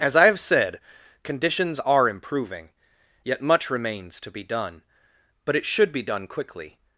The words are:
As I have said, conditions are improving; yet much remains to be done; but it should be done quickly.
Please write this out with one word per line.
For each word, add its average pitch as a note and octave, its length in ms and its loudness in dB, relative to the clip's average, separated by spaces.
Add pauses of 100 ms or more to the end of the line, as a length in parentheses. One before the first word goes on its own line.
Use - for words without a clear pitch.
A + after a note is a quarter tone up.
As C#3 140 0
I E3 100 8
have G3+ 140 6
said, G#2+ 400 2 (420)
conditions D#3 580 -2
are C3 300 4
improving; F#2+ 600 -6 (560)
yet B2+ 160 -4
much D#3+ 280 0
remains A2 520 -6
to G2+ 100 -16
be G2+ 140 -12
done; F#2 380 -6 (640)
but D3 120 0
it D#3 80 -2
should G3+ 260 2
be C#3 120 -6
done G2 260 -6
quickly. E2+ 500 -12 (180)